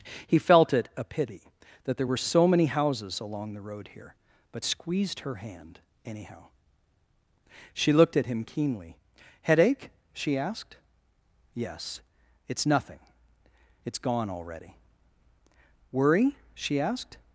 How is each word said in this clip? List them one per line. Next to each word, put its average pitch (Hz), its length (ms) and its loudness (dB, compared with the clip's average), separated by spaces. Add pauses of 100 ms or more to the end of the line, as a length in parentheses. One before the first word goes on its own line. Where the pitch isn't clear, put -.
(260)
He 165 100 4
felt 165 360 6
it 120 240 0
a 127 60 -8
pity 107 400 -8 (400)
that 131 140 -4
there 135 100 -2
were 123 120 -2
so 170 320 4
many 175 180 4
houses 131 540 -2
along 104 340 -8
the 104 80 -12
road 104 320 -12
here, - 220 -20 (360)
but - 140 -8
squeezed 185 560 -4
her 131 160 -8
hand, 87 440 -14 (240)
anyhow. 98 420 -14 (1300)
She - 180 0
looked 160 240 6
at 127 100 2
him 113 180 -4
keenly. 110 540 -6 (440)
"Headache?" 175 480 4 (240)
she 143 240 -2
asked. 165 400 -8 (760)
"Yes; 92 460 -8 (480)
it's - 180 -4
nothing; 143 340 0 (840)
it's - 140 -8
gone 120 320 -2
already." 85 460 -10 (1160)
"Worry?" 160 440 4 (180)
she - 260 -4
asked. 202 380 -4 (160)